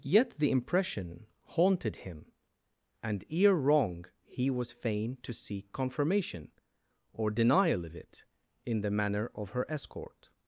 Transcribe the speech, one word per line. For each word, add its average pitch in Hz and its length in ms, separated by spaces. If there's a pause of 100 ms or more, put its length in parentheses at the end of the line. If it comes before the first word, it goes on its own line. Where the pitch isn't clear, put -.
Yet 202 380
the 180 120
impression 113 760 (140)
haunted 175 560
him, 80 340 (720)
and 107 260
ere 190 240
wrong 127 520 (180)
he 127 260
was 123 220
fain 113 520
to 123 100
seek - 420
confirmation 143 800 (600)
or 107 180
denial 117 540
of 82 100
it - 300 (400)
in 113 160
the 101 100
manner 104 440
of 104 160
her 123 200
escort. - 580 (180)